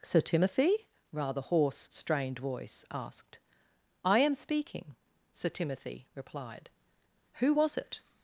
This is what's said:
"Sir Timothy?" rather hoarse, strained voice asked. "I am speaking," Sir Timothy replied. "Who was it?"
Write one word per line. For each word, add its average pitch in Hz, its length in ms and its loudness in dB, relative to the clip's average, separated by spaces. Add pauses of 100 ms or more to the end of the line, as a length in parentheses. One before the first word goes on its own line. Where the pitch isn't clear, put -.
"Sir - 160 4
Timothy?" 254 680 2 (240)
rather 139 300 0
hoarse, 147 500 2
strained 135 480 -2
voice 131 500 -6
asked. - 480 -6 (680)
"I 196 160 4
am 285 140 4
speaking," - 640 -4 (360)
Sir - 180 -4
Timothy 127 680 -6
replied. 131 560 -10 (640)
"Who 277 200 2
was 302 240 2
it?" - 240 -6 (240)